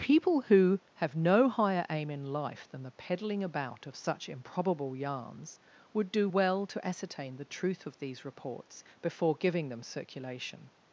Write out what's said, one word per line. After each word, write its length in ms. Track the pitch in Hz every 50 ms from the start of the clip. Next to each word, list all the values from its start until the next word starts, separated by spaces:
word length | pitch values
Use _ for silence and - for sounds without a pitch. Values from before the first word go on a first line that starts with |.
People 400 | - - 285 320 - 370 339 277
who 380 | - - 214 196 185 180 196 190 _ _ _
have 200 | - 175 151 123
no 320 | 160 160 175 190 220 262
higher 380 | 262 220 - 214 196 190 180 - -
aim 180 | 156 156 151 151
in 160 | 147 143 139
life 420 | 139 139 147 147 127 127 - -
than 140 | _ - 131
the 80 | 131 131
peddling 540 | _ - - - 180 175 214 214 208 202 196
about 420 | 180 151 151 139 123 107 - -
of 100 | 147 -
such 340 | - - 175 151 - - -
improbable 680 | 143 131 131 - - 180 175 190 175 143 143 135 131
yarns 640 | 131 139 139 139 131 113 - - - 156 - - _ _ - - - - _ _
would 180 | 214 214 185
do 160 | - 214 202
well 420 | 196 170 196 190 185 190 196 202
to 200 | 190 - 208 -
ascertain 480 | 185 180 - - 180 - - 139 131 131
the 100 | 131 143
truth 400 | _ - - - 185 185 - -
of 120 | 151 135
these 280 | _ 143 135 127 - -
reports 600 | 139 - - - 139 120 - - _ - - - - - _
before 340 | - 170 - - 175 160 151
giving 360 | - - 180 165 175 156 135
them 120 | 120 117
circulation. 880 | 123 - - 147 - - - 139 131 127 127 123 - - - - 151 127 _ _ _ _